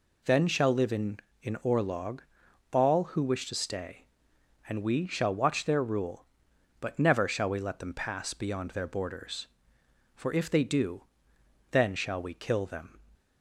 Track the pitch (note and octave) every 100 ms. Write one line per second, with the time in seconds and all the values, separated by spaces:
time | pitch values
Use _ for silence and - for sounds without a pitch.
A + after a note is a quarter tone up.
0 | _ _ - C3 E3+ - C#3 B2+ B2 A2
1 | G#2 G#2 _ _ A#2 A2 B2 A#2+ G2 F2
2 | F#2 B2+ _ _ _ _ _ C3 C3+ D#3+
3 | F3 - C3 B2+ - - - G2 F2 -
4 | _ _ _ _ _ _ - G#2+ G#2 B2
5 | F3+ - A2 G2 C#3 - - D3 A#2+ G#2+
6 | F2+ - _ _ _ _ _ _ A2 -
7 | D#3+ B2 G2 - G2+ G2 G2 - F2+ -
8 | - G2 - - G2+ G2 F2+ G2+ F2 G2+
9 | F2+ F2 - - - _ _ _ _ _
10 | _ _ C3 D#3+ D#3+ D#3+ B2+ C#3+ G2 F2+
11 | _ _ _ _ _ _ _ C3+ A2 F#2+
12 | - F#2 F2 E2+ - A2 G2 E2 E2+ -
13 | - _ _ _